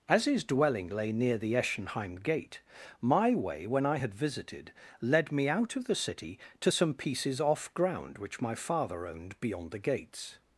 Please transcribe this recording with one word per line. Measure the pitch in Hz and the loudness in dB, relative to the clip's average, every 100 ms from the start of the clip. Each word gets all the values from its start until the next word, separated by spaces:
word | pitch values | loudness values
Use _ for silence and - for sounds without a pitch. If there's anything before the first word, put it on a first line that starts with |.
| - | 4
As | 190 | 4
his | 285 254 | 4 0
dwelling | - 135 147 113 87 | 2 4 4 4 -2
lay | 104 107 | -2 0
near | 110 123 113 | 2 2 2
the | 110 | 2
Eschenheim | 120 - - 98 120 98 90 | 2 2 -2 -4 -4 -6 -4
gate, | 101 160 - - _ - - - | -2 -2 -4 -18 _ -20 -20 -2
my | 120 165 233 | 4 4 6
way | 220 92 73 | 2 0 -4
when | 95 135 | 0 2
I | 139 151 | 2 0
had | 135 | -2
visited | 98 147 123 - 73 - - - - | -2 -4 -4 -10 -12 -14 -20 -20 -6
led | 117 156 160 | 2 4 4
me | 143 139 | 0 2
out | 175 233 262 | 2 0 -2
of | |
the | 247 | -2
city | 196 - - 82 98 - - | -2 -2 -6 -10 -12 -18 0
to | 185 | 2
some | - 165 | 4 2
pieces | 147 156 127 139 131 | 2 -4 -2 -2 0
off | 151 151 - | 2 2 -2
ground | - 180 123 67 - | 0 0 0 -8 -10
which | 101 - | -10 -4
my | 120 | -2
father | 117 - 170 113 87 87 | -2 -2 -2 -2 -4 -6
owned | 82 87 - | -8 -12 -4
beyond | 120 90 85 | -4 -4 -6
the | 104 | -4
gates. | 147 127 - - - - _ | -2 -2 -4 -14 -14 -16 _